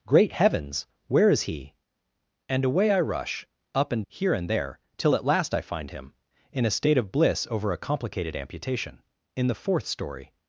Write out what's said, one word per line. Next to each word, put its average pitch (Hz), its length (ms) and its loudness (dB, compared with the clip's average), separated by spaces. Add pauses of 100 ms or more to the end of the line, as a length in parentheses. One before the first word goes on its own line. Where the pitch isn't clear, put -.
Great 175 240 6
heavens! 87 560 2 (200)
where 180 220 4
is 151 140 4
he? 73 320 -8 (760)
and 131 160 0
away 170 240 2
I 196 100 2
rush, 87 460 -4 (300)
up 139 160 0
and 113 180 0
here 185 260 -2
and 87 160 -2
there, 69 300 -2 (160)
till 147 180 2
at - 100 -2
last 160 300 0
I 82 60 0
find 78 320 -8
him, 69 200 -14 (400)
in 123 140 0
a 104 40 2
state 151 280 2
of 101 140 -2
bliss 135 360 0
over 107 220 -2
a 87 80 -2
complicated 101 560 -6
amputation, 73 680 -8 (360)
in 127 100 0
the 120 80 0
fourth 180 320 -2
story. 69 460 -10 (160)